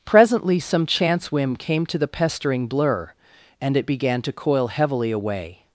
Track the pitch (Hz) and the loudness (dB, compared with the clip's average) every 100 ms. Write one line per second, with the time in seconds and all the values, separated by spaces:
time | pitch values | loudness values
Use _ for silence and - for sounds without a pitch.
0 | - 214 226 233 185 180 - 170 160 - | 6 6 8 4 0 -2 0 0 0 0
1 | 170 170 - 147 135 123 - 160 165 160 | 0 0 -2 -2 -2 -4 -2 -2 -2 -2
2 | 143 - 165 - 143 127 120 135 147 101 | -4 0 -2 0 -2 -2 -2 0 0 0
3 | 82 _ _ - - _ 135 139 127 135 | -6 _ _ -20 -20 _ 0 0 0 -2
4 | 127 123 127 - 156 139 120 - 151 131 | 0 -2 -4 -4 0 0 0 0 0 0
5 | 113 107 104 98 82 90 _ | -2 -2 -4 -6 -8 -16 _